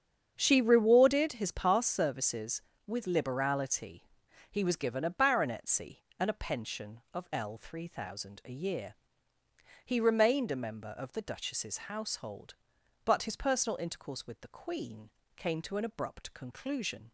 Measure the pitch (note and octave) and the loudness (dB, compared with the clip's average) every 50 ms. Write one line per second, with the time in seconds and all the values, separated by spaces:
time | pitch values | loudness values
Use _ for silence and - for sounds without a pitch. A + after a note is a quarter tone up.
0 | _ _ _ _ _ _ _ - - - C#4 C4 A#3 A3 A#3+ A#3 G#3+ A3 A#3 B3 | _ _ _ _ _ _ _ -4 4 6 6 6 8 8 8 8 8 8 10 10
1 | C4 C4+ C#4 C#4+ D#4 D#4 - A3 G#3+ F3 - - - F3+ F#3+ A3+ B3 - - - | 10 10 8 4 2 0 -2 -4 -6 -4 -4 0 2 4 4 4 2 -2 0 0
2 | E3+ C#3+ B2 C3 C3+ - - A2+ G#2+ A#2 - - - _ _ _ _ - A3 B3 | 0 0 0 -2 -4 -4 -4 -6 -6 -6 -8 -10 -10 _ _ _ _ -6 -6 -4
3 | - F#3 F3 D#3+ - C3+ B2+ C3 C3+ C#3 C#3 C#3 C3+ C3 - - - F#2 E2+ E2+ | -2 0 0 0 0 0 -2 0 0 0 0 -2 -2 -4 -4 -6 -6 -12 -14 -18
4 | _ _ _ _ _ _ _ - - _ - G#3 G3 F3 E3 - - B2 A2+ C3 | _ _ _ _ _ _ _ -20 -20 _ -2 0 0 0 0 0 -2 -2 -2 0
5 | D3+ E3+ F3+ - C4+ C#4 C4 G#3+ D#3+ B2+ A2+ - - - - - - - - _ | -2 -2 2 2 4 4 4 2 2 0 -2 -6 -4 -4 -4 -4 -4 -10 -16 _
6 | _ _ _ _ F3+ G#3 G#3 _ - - D#3 A#2+ G#2+ - - - G#2+ G#2 A2 A#2 | _ _ _ _ -2 -2 -2 _ -4 -4 -4 -4 -4 -8 -8 -8 -10 -10 -12 -16
7 | _ _ - F3 F3+ - - C3 A2 G#2 A2 A2+ - - - E3 E3+ E3+ - - | _ _ -10 -10 -8 -4 -6 -4 -4 -6 -8 -12 -14 -12 -10 -10 -10 -8 -8 -8
8 | G#2 F#2 - G2+ - G2 G2+ - _ B2 B2+ C#3 E3+ G3 F#3 B2+ G2+ F#2+ G2+ _ | -8 -8 -8 -10 -12 -12 -12 -16 _ -12 -8 -6 -4 -4 -4 -4 -6 -8 -14 _
9 | _ _ _ _ _ _ _ _ _ _ _ _ _ - - - _ - B3+ A#3+ | _ _ _ _ _ _ _ _ _ _ _ _ _ -20 -20 -20 _ -2 -2 4
10 | A3+ A3+ A3+ A3 G#3+ A3+ C4+ C#4+ B3+ D#3+ C#3+ C3 A#2+ A2 A2 A2 A2 G#2+ G#2 - | 4 4 6 6 6 6 6 2 0 -2 -2 -4 -4 -6 -8 -8 -10 -10 -8 -8
11 | C3 B2+ - A3+ G#3+ - A2 - - - - - - G#2+ - - - - G#3 A3 | -10 -6 -8 -8 -6 -6 -10 -8 -8 -8 -6 -6 -6 -6 -8 -10 -10 -8 -8 -6
12 | G#3+ - - - - A2 G2+ - - - - _ _ _ _ _ _ _ _ _ | -6 -6 -6 -6 -6 -10 -10 -10 -14 -18 -20 _ _ _ _ _ _ _ _ _
13 | _ - G#3+ - - A3 - - - C4+ C4 B3 - A3+ G3+ - E3+ E3 - - | _ 2 2 4 2 -6 -8 -2 0 0 2 2 0 -2 -2 -4 -4 -6 -8 -10
14 | - - C3+ - - - A2+ _ - - - - - - F4 D4 D#3+ A#2+ G#2+ G#2+ | -10 -10 -10 -8 -8 -12 -12 _ -14 -20 -18 -12 -8 -6 -6 -6 -6 -8 -10 -14
15 | G#2+ G#2+ _ _ _ _ _ - - F3+ E3 D#3+ D#3+ - G3 G#3 A3 A3 _ - | -16 -20 _ _ _ _ _ -6 -4 -2 -2 -2 -4 -4 -4 -4 -4 -4 _ -6
16 | C3+ - - - - - _ - C3 B2 - - - C4+ C#4+ C4+ G3+ - - G#2 | -6 -6 -6 -12 -14 -14 _ -12 -12 -12 -12 -10 -6 -6 -4 -4 -4 -6 -8 -8
17 | G#2+ A#2 | -14 -18